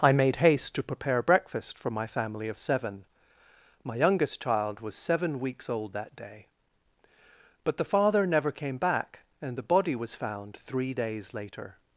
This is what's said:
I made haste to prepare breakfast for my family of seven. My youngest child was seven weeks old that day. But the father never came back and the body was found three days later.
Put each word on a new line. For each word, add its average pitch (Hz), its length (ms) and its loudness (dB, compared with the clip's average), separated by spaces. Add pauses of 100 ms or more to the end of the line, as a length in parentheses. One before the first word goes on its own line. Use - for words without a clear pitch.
I 143 80 8
made 135 260 4
haste 156 380 4
to 135 80 -2
prepare 131 380 -2
breakfast - 560 0
for 127 140 -4
my 110 160 -4
family 110 400 -4
of 107 100 -6
seven. 107 460 -2 (800)
My 120 120 -6
youngest 165 460 2
child 107 380 0
was 110 160 -8
seven 165 440 -2
weeks 127 300 -6
old 107 240 -4
that 104 240 -8
day. 104 300 -16 (1200)
But 147 100 0
the 160 80 -2
father 202 420 4
never 151 240 4
came 135 280 -4
back 160 420 0 (220)
and 123 160 -6
the 123 60 -6
body 175 340 2
was 117 180 -6
found 104 420 -6
three 131 380 -4
days 110 400 -4
later. 104 440 -10 (180)